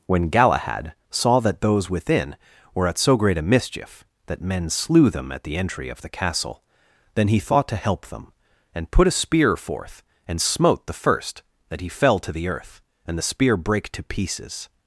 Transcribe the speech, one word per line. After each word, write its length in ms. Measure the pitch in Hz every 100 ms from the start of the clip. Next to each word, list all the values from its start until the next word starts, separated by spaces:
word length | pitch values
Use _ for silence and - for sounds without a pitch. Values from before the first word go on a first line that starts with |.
When 240 | - 92 85
Galahad 640 | 107 123 69 - 53 78 - _
saw 300 | - 123 123
that 200 | 110 92
those 280 | 110 104 90
within 460 | 90 - 156 69 - _ _ _
were 140 | - 90
at 100 | -
so 200 | - 127
great 200 | 104 82
a 160 | 80
mischief 520 | 123 - - - - _ _ -
that 140 | -
men 280 | 92 92 82
slew 400 | - - 165 131
them 220 | 78 65
at 120 | 65
the 140 | - 80
entry 320 | 92 - 65
of 120 | -
the 80 | 82
castle, 540 | - 90 - - - _ _ _ _ _
then 120 | - 104
he 120 | 110
thought 280 | - 143 -
to 60 |
help 320 | 104 107 90 -
them, 240 | - - _ _ _ _
and 180 | 82 82
put 160 | - 180
a 40 |
spear 460 | - - 165 135 82
forth 440 | - 65 - - _ _ -
and 140 | 85
smote 460 | - - 170 117 -
the 60 |
first 500 | 80 147 98 - - _ _ _
that 120 | 80
he 80 | 90
fell 300 | - 139 98
to 120 | -
the 160 | 80 87
earth, 340 | 73 - - _ _ -
and 100 | 85
the 60 |
spear 340 | - - 131 101
brake 340 | 82 104 -
to 120 | -
pieces. 680 | - - 95 - - - - _